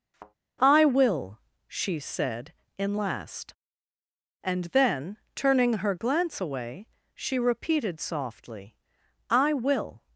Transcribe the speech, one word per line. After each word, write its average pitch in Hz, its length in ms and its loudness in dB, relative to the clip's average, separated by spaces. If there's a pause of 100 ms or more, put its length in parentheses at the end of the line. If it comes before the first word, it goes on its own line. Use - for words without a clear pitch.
(600)
"I 294 260 6
will," 202 540 2 (280)
she 170 320 -4
said 127 540 -4 (240)
in 202 180 -2
last, 180 600 -4 (920)
and 185 220 -2
then 175 520 0 (180)
turning 254 400 2
her 190 200 0
glance 302 460 -2
away 139 460 -6 (260)
she - 260 -4
repeated 240 640 0
softly, 113 760 -6 (520)
"I 277 240 2
will." 226 500 -2 (120)